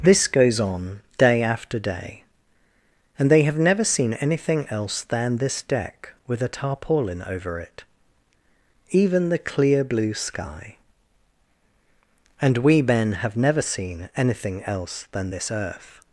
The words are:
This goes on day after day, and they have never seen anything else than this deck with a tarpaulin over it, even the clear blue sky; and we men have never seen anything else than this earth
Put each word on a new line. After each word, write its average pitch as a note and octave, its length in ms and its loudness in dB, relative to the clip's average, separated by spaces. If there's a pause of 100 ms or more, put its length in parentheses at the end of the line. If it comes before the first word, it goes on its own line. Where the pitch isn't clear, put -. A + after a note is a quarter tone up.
This F#3+ 240 6
goes B2 320 4
on F#2+ 420 -4 (180)
day A#2+ 240 6
after A2+ 340 -4
day, G2+ 460 -8 (960)
and C#3 100 4
they D#3 140 8
have D3 140 0
never F#3 260 2
seen A#2+ 300 0
anything D3+ 580 -2
else G#2+ 320 -6
than A#2+ 340 -2
this C3 240 -4
deck - 480 -4 (160)
with A#2+ 160 -4
a B2+ 60 -2
tarpaulin C#3 800 -4
over F2+ 320 -8
it, - 240 -16 (1040)
even F3+ 400 2
the E3+ 80 0
clear C#3 460 2
blue A2 320 -2
sky; - 600 -10 (1600)
and C3 160 4
we D3 240 6
men A2+ 320 2
have G#2 220 -4
never C#3 260 2
seen F2+ 560 -8
anything G#2+ 460 -2
else F#2 480 -6
than F#2+ 180 -4
this F#2 240 -8
earth G#2 480 -8 (140)